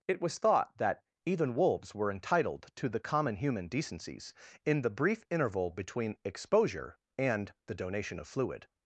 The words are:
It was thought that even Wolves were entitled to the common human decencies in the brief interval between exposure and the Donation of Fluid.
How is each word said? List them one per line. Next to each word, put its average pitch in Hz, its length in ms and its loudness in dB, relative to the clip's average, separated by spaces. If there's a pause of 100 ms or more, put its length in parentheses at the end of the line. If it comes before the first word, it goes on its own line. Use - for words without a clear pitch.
It - 140 0
was 170 180 -2
thought 202 380 4
that 104 240 0 (240)
even 160 300 2
Wolves 135 380 2
were 104 180 0
entitled 98 640 0
to 139 140 -2
the 113 100 -2
common 151 360 -2
human 101 320 -2
decencies - 680 -8 (320)
in 151 160 2
the 120 80 0
brief 156 400 0
interval 101 400 0
between 107 560 -4
exposure 98 720 0 (200)
and 113 360 0 (140)
the 113 80 -6
Donation 95 440 -4
of 73 80 -10
Fluid. 120 380 -4 (200)